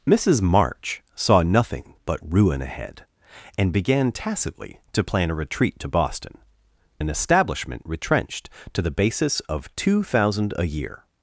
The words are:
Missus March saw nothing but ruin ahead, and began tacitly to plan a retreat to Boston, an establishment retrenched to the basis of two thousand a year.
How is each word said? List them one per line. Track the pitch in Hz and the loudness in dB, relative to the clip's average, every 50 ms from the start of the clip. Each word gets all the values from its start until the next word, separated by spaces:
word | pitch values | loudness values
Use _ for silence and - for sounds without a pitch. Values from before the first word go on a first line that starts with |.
| _ | _
Missus | 139 190 233 - 220 156 110 | 4 2 4 4 2 2 4
March | 95 87 87 101 87 62 - _ - - - - _ _ _ | 4 4 4 4 4 2 -2 _ -10 -12 -12 -12 _ _ _
saw | - - - 107 90 85 | -6 2 4 6 6 6
nothing | 85 92 113 120 - - 62 - - - _ _ | 4 4 2 2 0 -6 -10 -10 -16 -20 _ _
but | - 82 - 82 | -6 -6 -6 -6
ruin | 78 80 98 107 90 71 67 | 0 2 4 4 4 2 -2
ahead, | 65 58 - - - 50 - - - _ _ _ _ _ - - - - - | -6 -8 -10 -12 -12 -14 -14 -20 -20 _ _ _ _ _ -20 -20 -20 -12 -4
and | - 98 92 | 0 0 2
began | 80 101 87 127 131 139 135 123 | 2 0 2 2 2 2 2 0
tacitly | - - - 214 220 - - 76 - - 104 101 - _ _ _ - | -2 -4 -8 -6 -6 -4 -6 -8 -8 -10 -16 -16 -16 _ _ _ -2
to | 110 95 | -2 -2
plan | - - 98 87 80 | 0 0 0 0 0
a | 82 | 0
retreat | 78 76 - - - 131 - - | -4 -4 -6 -2 0 0 0 0
to | - - | -6 -8
Boston, | 69 - 85 78 - - - - - - - _ _ _ _ _ _ _ _ _ _ _ _ | -2 0 0 0 0 -4 -10 -14 -14 -18 -20 _ _ _ _ _ _ _ _ _ _ _ _
an | 78 78 | -4 -4
establishment | 73 - - - 170 185 190 - 73 - - 78 62 - - | -4 -4 0 2 2 2 2 0 -4 -8 -8 -10 -12 -12 -8
retrenched | - 80 80 - - 160 123 - - - - _ - - - - - | -8 -8 -8 -2 0 0 0 0 -4 -12 -14 _ -16 -20 -20 -20 -6
to | _ - | _ -2
the | 87 80 | -2 -2
basis | 71 - 98 113 - - 160 147 - - | 0 0 0 0 0 0 -2 -2 -2 -4
of | - - 78 73 69 - _ | -6 -6 -6 -6 -6 -10 _
two | - - 196 202 208 202 | -2 0 2 2 2 0
thousand | - - 117 104 107 98 107 104 104 - - | 0 0 2 2 2 2 0 -2 -2 0 -2
a | 87 | -2
year. | 80 73 76 67 - 50 - _ _ _ _ | -2 -2 -4 -6 -8 -10 -16 _ _ _ _